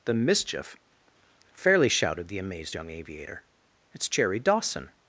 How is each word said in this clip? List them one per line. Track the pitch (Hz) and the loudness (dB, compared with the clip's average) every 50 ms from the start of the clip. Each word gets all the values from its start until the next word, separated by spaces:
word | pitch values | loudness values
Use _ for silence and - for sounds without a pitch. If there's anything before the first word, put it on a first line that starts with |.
| _ | _
"The | - 117 | 0 0
mischief!" | 113 117 147 208 - - - - 71 - - - _ _ _ _ _ _ _ _ _ _ _ _ _ _ _ _ | 2 4 4 2 2 0 -4 -8 -8 -8 -10 -16 _ _ _ _ _ _ _ _ _ _ _ _ _ _ _ _
fairly | - - 185 190 185 143 - | 0 4 6 6 6 6 4
shouted | - - - 85 80 85 87 | 4 2 2 0 0 -4 -8
the | 87 101 95 | -8 -8 -8
amazed | 92 98 90 82 78 - - | -6 -6 -8 -8 -10 -10 -10
young | 87 82 82 | -10 -10 -10
aviator. | 80 82 78 78 78 76 73 - - - _ _ _ _ _ _ _ _ _ _ _ | -10 -12 -12 -12 -12 -12 -12 -12 -14 -16 _ _ _ _ _ _ _ _ _ _ _
"It's | - - | -8 -4
Jerry | - - - 120 95 95 113 | -2 0 2 2 2 0 2
Dawson!" | 131 196 202 220 - - - 73 69 - _ _ _ | 2 2 2 2 0 -4 -6 -6 -10 -12 _ _ _